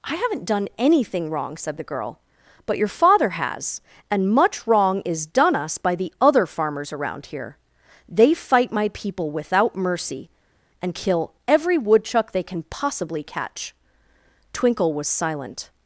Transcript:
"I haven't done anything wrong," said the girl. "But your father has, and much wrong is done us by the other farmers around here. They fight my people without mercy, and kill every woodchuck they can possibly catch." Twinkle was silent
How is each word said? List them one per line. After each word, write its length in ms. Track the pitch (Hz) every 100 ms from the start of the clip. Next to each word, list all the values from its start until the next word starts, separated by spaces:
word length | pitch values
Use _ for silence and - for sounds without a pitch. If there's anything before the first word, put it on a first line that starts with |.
"I 120 | -
haven't 300 | 330 466 415
done 220 | 175 208 202 -
anything 500 | 262 330 220 180 156
wrong," 280 | 156 127 160
said 200 | - 151
the 60 |
girl. 360 | 151 139 110 - _ _ _ _
"But 140 | - 214
your 80 | 214
father 440 | - 339 415 233
has, 500 | 165 127 - - - _ - _
and 240 | 202 190
much 320 | 233 370 -
wrong 360 | - 220 190 190
is 260 | - 160 156
done 280 | - 330
us 220 | 220 156 -
by 160 | 185
the 180 | 175 185 _
other 280 | 269 262 170
farmers 440 | - 151 143 143
around 360 | 143 139 139 -
here. 320 | 143 113 - _ _ _ _ _
They 240 | 175 254
fight 380 | 330 - 247 247
my 180 | 214 214
people 400 | - 202 190 156
without 460 | 151 - 185 226
mercy, 560 | 190 180 175 - 135 165 _ _ _ _ _
and 120 | 180
kill 400 | - 196 170 160 _ -
every 280 | 302 339 339
woodchuck 540 | 214 220 - 233 220
they 120 | 185
can 180 | 180 180
possibly 600 | - - 285 - 160 160
catch." 520 | 147 165 127 - - _ _ _ _ _ _ _ _
Twinkle 400 | - 247 233 170
was 160 | 147 147
silent 600 | - 165 151 120 - - _